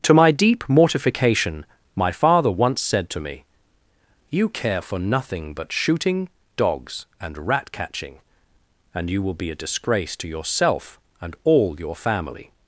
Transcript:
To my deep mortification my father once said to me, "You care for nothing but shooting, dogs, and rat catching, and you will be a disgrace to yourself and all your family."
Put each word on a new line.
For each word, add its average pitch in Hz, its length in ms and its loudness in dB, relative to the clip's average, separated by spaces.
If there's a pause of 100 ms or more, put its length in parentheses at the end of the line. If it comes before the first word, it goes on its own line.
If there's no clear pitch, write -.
To 156 120 6
my 160 160 8
deep 220 360 2
mortification 127 960 2 (320)
my 90 160 2
father 160 380 4
once 113 320 0
said 95 300 -2
to - 80 -6
me, 71 240 -10 (880)
"You 208 180 0
care 101 320 -2
for - 160 -6
nothing 90 560 -4
but 78 220 -10
shooting, 185 560 -2 (260)
dogs, 78 500 -4 (140)
and 78 300 -10
rat 135 240 -2
catching, - 460 -10 (760)
and 85 160 -4
you 98 100 -2
will 95 140 -4
be 82 160 -8
a 78 40 -10
disgrace 90 600 -4
to - 120 -8
yourself 80 720 -2 (200)
and 82 220 -10
all 120 340 4
your 82 200 -8
family." 76 560 -4 (160)